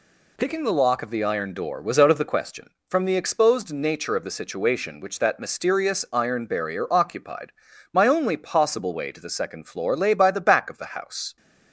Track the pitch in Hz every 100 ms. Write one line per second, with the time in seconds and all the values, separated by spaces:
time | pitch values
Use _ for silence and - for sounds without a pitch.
0 | _ _ _ _ 285 320 277 160 123 127
1 | 110 113 107 107 98 92 80 69 87 127
2 | 147 147 151 104 - - - _ _ 185
3 | 185 185 180 - 226 247 180 143 151 156
4 | - 101 90 - 90 95 110 123 - 76
5 | 95 - 113 - 104 - 175 196 190 190
6 | - 120 120 123 113 92 80 87 127 180
7 | 170 - - - - _ _ - _ 180
8 | 220 320 254 160 - 165 151 - 92 80
9 | 71 76 85 - 90 82 78 90 85 139
10 | 202 196 190 190 190 151 - - - -
11 | - - - - _ _ _